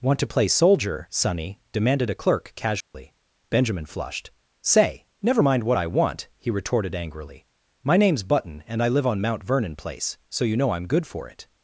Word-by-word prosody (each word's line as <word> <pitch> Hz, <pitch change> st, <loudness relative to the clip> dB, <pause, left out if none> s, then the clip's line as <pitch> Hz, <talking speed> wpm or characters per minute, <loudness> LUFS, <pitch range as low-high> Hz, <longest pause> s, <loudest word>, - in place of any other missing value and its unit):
"Want 135 Hz, +2 st, +3 dB
to -, -, 0 dB
play 115 Hz, -6 st, +2 dB
soldier, 170 Hz, -, +4 dB
sonny?" 90 Hz, +4 st, -1 dB
demanded 125 Hz, +3 st, +1 dB
a 100 Hz, -, -2 dB
clerk -, -, -1 dB
casually. 65 Hz, +1 st, -6 dB, 0.4 s
Benjamin 110 Hz, -11 st, +1 dB
flushed. 75 Hz, -, -8 dB, 0.3 s
"Say! -, -, +4 dB
Never 235 Hz, +2 st, +3 dB
mind 130 Hz, -4 st, +3 dB
what 125 Hz, +2 st, +2 dB
I 85 Hz, -, 0 dB
want!" 85 Hz, -, 0 dB
he 120 Hz, -, -4 dB
retorted 100 Hz, -2 st, -2 dB
angrily. 75 Hz, -4 st, -10 dB, 0.4 s
"My 160 Hz, +6 st, +4 dB
name's 180 Hz, -, +4 dB
Button 80 Hz, -5 st, -1 dB
and 115 Hz, +1 st, -3 dB
I 120 Hz, -, +3 dB
live 135 Hz, +1 st, +1 dB
on 105 Hz, -6 st, 0 dB
Mount 110 Hz, +1 st, -2 dB
Vernon 120 Hz, -, -1 dB
Place, -, -, -5 dB
so -, -, -2 dB
you 110 Hz, -1 st, 0 dB
know 130 Hz, -3 st, +2 dB
I'm 90 Hz, +1 st, -5 dB
good 160 Hz, 0 st, +1 dB
for -, -, -10 dB
it." -, -, -18 dB
115 Hz, 190 wpm, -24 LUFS, 90-135 Hz, 0.4 s, soldier